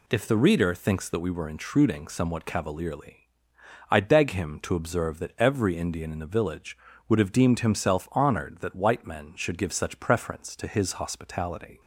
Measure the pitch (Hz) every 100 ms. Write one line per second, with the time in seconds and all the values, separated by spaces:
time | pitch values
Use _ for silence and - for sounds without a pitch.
0 | _ 113 - 110 156 208 92 87 - 92
1 | - 90 90 87 78 78 - 143 143 76
2 | 82 - 85 82 - 87 78 76 85 73
3 | - - _ _ _ _ - - - 107
4 | 101 151 147 92 78 76 - 90 82 90
5 | 82 78 85 - 120 139 104 82 87 82
6 | 80 78 80 110 95 76 - - - -
7 | _ 110 98 123 127 120 113 101 - 92
8 | - 127 143 85 69 - 92 92 104 123
9 | - 78 73 - - 85 95 - 85 -
10 | - 120 - - - - 98 113 92 -
11 | 82 - - - 87 82 - -